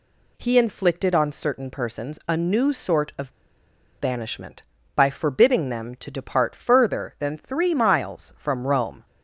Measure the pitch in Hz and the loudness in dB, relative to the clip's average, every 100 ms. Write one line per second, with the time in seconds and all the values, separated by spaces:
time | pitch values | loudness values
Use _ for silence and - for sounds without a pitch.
0 | _ _ _ _ 240 247 233 - 180 165 | _ _ _ _ 2 2 2 0 0 2
1 | 185 175 151 - 151 135 135 - 120 - | 0 2 0 -2 -4 -4 -8 -4 -4 -4
2 | 123 151 - 165 170 208 277 269 - 160 | -8 -8 -4 -2 0 2 0 -2 0 0
3 | 147 - 139 _ _ _ _ _ _ _ | 0 -6 -12 _ _ _ _ _ _ _
4 | 131 123 113 - 92 - _ _ _ - | -4 -2 -4 -8 -10 -18 _ _ _ 2
5 | 139 - 151 135 247 - 135 120 113 123 | 2 2 -4 4 4 4 0 -4 -6 -10
6 | - 135 - 131 120 - - 254 220 120 | -10 -10 -4 0 0 -2 2 4 4 0
7 | 98 _ 143 151 - 277 359 302 220 160 | -6 _ -6 -6 -8 -2 0 2 4 2
8 | 98 92 - - - 127 131 139 104 69 | 0 -8 -14 -8 -4 -2 0 0 0 -8
9 | - _ | -20 _